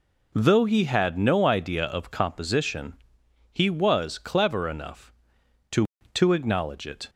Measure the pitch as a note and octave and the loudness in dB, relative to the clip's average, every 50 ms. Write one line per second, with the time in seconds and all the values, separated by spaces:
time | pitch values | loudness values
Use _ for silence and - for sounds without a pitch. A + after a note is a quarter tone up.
0 | _ _ _ _ _ _ _ G#2+ A2 D3 G3+ A3+ A#3 G#3+ A3 A3 F#3+ C#3 B2+ A2 | _ _ _ _ _ _ _ 2 4 4 4 4 4 4 2 2 2 2 2 2
1 | F#2+ F2+ E2 F2+ G2 A#2+ E3 G3+ G3 C#3+ A2+ G2 E2 F#2 F2 E2 E2 C#2+ - F2+ | 2 2 0 2 2 2 4 4 4 2 2 0 -2 -2 -2 -2 -2 -2 -4 -6
2 | - - - - G2 F2 - - E2 D#2+ A2 D3 D3 - - D#2 C#2+ D2 - - | -8 -8 -2 -2 -2 -2 -2 -8 -6 -2 -2 -2 -2 -2 -8 -8 -10 -10 -14 -18
3 | - _ _ _ _ _ _ _ _ _ _ - F3+ G3 F3 D#3 F#3 G#3 D3+ G2 | -20 _ _ _ _ _ _ _ _ _ _ -2 0 0 0 0 2 2 2 2
4 | E2 D#2 - - _ - - F3+ G#3 G3+ B2+ G2 E2+ E2 D#2 D2+ C#2+ - - - | 0 -4 -8 -12 _ -2 0 0 0 0 0 -2 -4 -4 -4 -6 -10 -12 -14 -16
5 | - - _ _ _ _ _ _ _ _ _ _ _ _ - A#2+ A2 - _ _ | -20 -20 _ _ _ _ _ _ _ _ _ _ _ _ 0 0 0 0 _ _
6 | _ _ _ - F#3 F3+ F3+ E3 C3+ A2+ G2+ F#2 E2 D2 C#2+ - - D2+ C#2 - | _ _ _ 2 2 2 2 0 0 -2 -2 -2 -2 -6 -8 -12 -12 -14 -12 -14
7 | - - _ | -16 -18 _